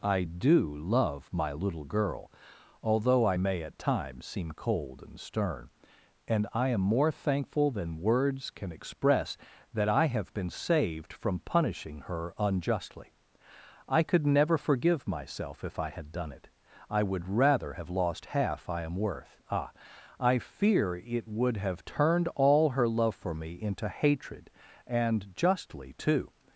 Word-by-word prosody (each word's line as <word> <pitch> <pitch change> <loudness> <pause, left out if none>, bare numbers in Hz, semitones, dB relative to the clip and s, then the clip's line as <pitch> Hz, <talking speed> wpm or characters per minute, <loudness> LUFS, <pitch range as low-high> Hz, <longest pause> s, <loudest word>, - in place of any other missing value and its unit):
"I 100 -2 +2
do 90 - +3
love 80 - 0
my 75 - -1
little 85 0 -4
girl, 105 +7 -2 0.5
although 110 +2 +4
I 95 -3 +3
may 90 -2 0
at 80 - -11
times 65 -1 -2
seem 80 -3 -5
cold 80 - -3
and - - -16
stern; 85 - -4 0.6
and 105 -2 +2
I 125 +3 +1
am 110 -7 +1
more 125 +11 +4
thankful 145 0 0
than 85 -8 -5
words 130 +8 +1
can 95 -4 -8
express 80 - 0 0.3
that 105 -1 +1
I 130 +10 +5
have 115 - -2
been 90 -4 -3
saved 85 - 0
from 95 -6 -2
punishing 80 - -1
her 85 0 -6
unjustly. 95 -4 -2 0.8
I 160 - +5
could 160 -2 +2
never 150 +3 +5
forgive 145 +1 +2
myself 80 -8 -6
if - - -8
I - - -1
had 75 0 -12
done 85 -4 -5
it. 70 - -18 0.4
I 105 0 +2
would 95 -3 -2
rather 120 - +3
have 85 0 -9
lost 90 -2 -1
half - - -1
I 85 -1 -3
am 85 +2 -6
worth; 100 -6 -4
ah! - - -2 0.5
I 125 0 +5
fear 180 - +2
it 120 +5 -5
would 115 +2 0
have 95 -3 -4
turned 170 +3 +3
all 145 +3 +6
her 130 -3 +2
love 115 -1 +1
for 85 - -6
me 80 +2 -8
into 105 0 -3
hatred; 145 -2 -1 0.4
and 115 -5 0
justly, 165 - -1
too." - - 0
105 Hz, 155 wpm, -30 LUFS, 85-130 Hz, 0.8 s, all